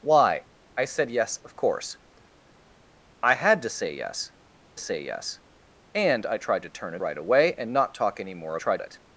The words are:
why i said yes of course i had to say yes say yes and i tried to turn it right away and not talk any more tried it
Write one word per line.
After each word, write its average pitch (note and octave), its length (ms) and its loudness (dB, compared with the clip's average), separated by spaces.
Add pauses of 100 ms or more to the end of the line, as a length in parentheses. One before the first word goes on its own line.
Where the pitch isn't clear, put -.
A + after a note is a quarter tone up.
why C3 460 4 (280)
i B2+ 100 0
said C#3 240 -2
yes A#2 280 0
of - 180 -20
course - 420 -2 (1300)
i B2 120 4
had F#3 260 2
to A#2 80 -6
say E2+ 260 -6
yes - 380 -8 (440)
say D#2+ 260 -6
yes - 380 -10 (520)
and D3+ 320 2
i A2 120 0
tried G2 260 0
to E2+ 60 -14
turn E2+ 260 -10
it F#2 80 -6
right D#2 180 -4
away B2+ 380 4
and A#2+ 180 -8
not C3+ 220 0
talk G#2 240 -2
any F#2+ 160 -10
more E2 220 -8
tried F#2 260 -2
it - 200 -14 (160)